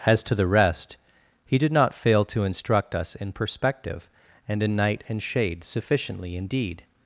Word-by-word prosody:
As 110 0 +6
to 125 - 0
the 100 -4 +2
rest, 95 -3 +3 0.5
he 130 - +3
did 155 +3 +2
not 145 -4 +5
fail 105 -3 +4
to 105 +1 -2
instruct 95 -3 0
us - - -3
in 100 -1 -8
perspective, 130 +6 -3 0.4
and 105 0 -2
in 105 0 +1
night 105 +1 +1
and 110 -1 -5
shade, 95 -7 -2
sufficiently 105 - -3
indeed. 95 -2 -4
105 Hz, 170 wpm, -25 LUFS, 95-120 Hz, 0.5 s, As